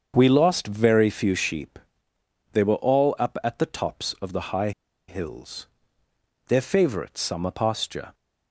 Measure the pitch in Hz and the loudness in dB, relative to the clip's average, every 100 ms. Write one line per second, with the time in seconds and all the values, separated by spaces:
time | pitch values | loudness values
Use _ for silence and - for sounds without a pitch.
0 | _ 127 131 139 170 - - 104 113 110 | _ 4 6 6 4 0 -8 0 4 6
1 | 107 - 101 92 - 78 - - _ _ | 4 2 -2 0 -4 -6 -12 -20 _ _
2 | _ _ _ _ _ 107 101 107 - 135 | _ _ _ _ _ 0 2 2 2 2
3 | 143 - 120 - 117 - 165 - 82 - | 2 0 -4 -4 -8 -4 -6 -4 -8 -6
4 | - - 92 90 - 95 104 101 _ _ | -12 -10 -8 -8 -4 -4 -4 -6 _ _
5 | _ 98 80 58 - - - _ _ _ | _ -10 -10 -12 -16 -18 -18 _ _ _
6 | _ _ _ _ _ 127 - 196 170 95 | _ _ _ _ _ -2 2 2 2 -2
7 | 60 - - 85 90 - 110 110 - 73 | -8 -10 -8 -6 -6 -2 -2 -2 -8 -10
8 | - _ _ _ _ | -14 _ _ _ _